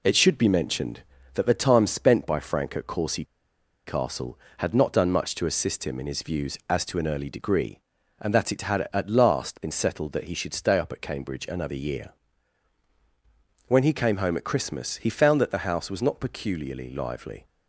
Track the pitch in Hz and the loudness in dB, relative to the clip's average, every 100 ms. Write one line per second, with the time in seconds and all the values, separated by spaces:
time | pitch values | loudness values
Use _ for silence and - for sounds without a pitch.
0 | 95 - 185 139 110 90 73 - 62 57 | 4 6 4 6 4 4 2 -4 -6 -8
1 | - - - - - 113 135 120 104 - | -16 -20 -8 -2 2 2 6 6 6 4
2 | 131 120 - 76 - 76 71 78 - - | 4 4 2 -4 -2 -4 -2 -6 -6 -4
3 | 80 - 71 _ _ _ _ _ - 71 | -2 -4 -8 _ _ _ _ _ -6 -4
4 | 64 - 62 - - - 85 110 - - | -4 -6 -8 -10 -20 -4 0 4 4 4
5 | 90 90 - - 82 - - - - 64 | 4 2 -2 -2 -2 -2 -4 -4 -6 -6
6 | 71 71 - 76 69 - - 87 - 87 | -6 -6 -4 -4 -4 -8 -2 -2 0 -4
7 | 80 73 71 - - 92 58 - _ _ | -2 -4 -6 -8 0 0 0 -10 _ _
8 | _ _ 104 107 - 101 - 101 - 98 | _ _ 0 2 0 -6 -2 -2 0 -4
9 | 95 117 120 69 - - 80 - 98 - | 0 4 4 4 -4 -8 -8 -2 -2 -2
10 | 76 71 80 85 80 - - 98 76 - | -6 -6 -6 -8 -6 -2 2 2 0 -10
11 | - 71 67 67 - 90 76 69 73 65 | -8 -8 -8 -10 -8 -6 -4 -4 -4 -6
12 | - _ _ _ _ _ _ _ _ _ | -10 _ _ _ _ _ _ _ _ _
13 | _ _ _ _ _ _ _ 131 143 147 | _ _ _ _ _ _ _ 4 6 2
14 | 117 98 92 85 - 135 - 127 - - | 0 2 0 0 -2 -4 -2 -8 -8 -4
15 | 117 - 147 151 120 98 95 87 - 95 | -4 4 4 4 2 -2 -2 -4 -4 -2
16 | 123 - - - 107 85 69 64 64 67 | -2 -2 -8 -4 -4 -4 -4 -8 -8 -6
17 | 64 60 - 50 _ _ | -6 -6 -10 -14 _ _